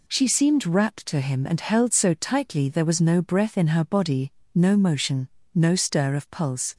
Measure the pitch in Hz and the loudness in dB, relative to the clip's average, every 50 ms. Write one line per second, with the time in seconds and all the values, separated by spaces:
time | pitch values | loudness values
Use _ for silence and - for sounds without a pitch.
0 | _ _ - - 269 233 - - 285 294 302 277 - 175 165 196 214 220 _ - | _ _ -2 -2 0 0 2 2 2 2 2 2 0 0 2 2 0 0 _ -10
1 | - - - 143 135 139 135 131 135 - 175 151 - - 208 226 240 240 - - | -10 -4 -4 -2 -2 -2 -2 -2 -2 -2 -2 -4 -2 0 2 2 2 2 0 2
2 | - 190 160 _ - - 254 277 277 - - 151 139 139 139 170 160 160 170 165 | 2 2 0 _ -4 -4 -2 -2 -4 -2 -2 -2 -2 0 0 0 0 0 2 2
3 | 165 165 170 180 165 - 175 190 214 214 - 202 170 151 160 165 160 _ - 202 | 2 2 2 2 0 0 0 0 0 0 0 0 0 2 2 0 -2 _ -2 -2
4 | 190 165 135 131 135 139 _ - - _ _ 170 175 190 208 202 196 180 151 131 | 0 0 -2 -2 -4 -6 _ -20 -20 _ _ 2 2 4 4 4 2 2 0 -2
5 | - - 139 131 131 - - - - _ _ 170 160 165 180 185 - - - 160 | -2 -4 -4 -4 -4 -8 -12 -20 -20 _ _ 0 2 2 2 0 -2 -2 -2 -2
6 | 139 139 139 147 - _ - - 170 135 127 123 - - - | 0 0 -2 -4 -6 _ -8 -6 -4 -4 -4 -6 -8 -8 -8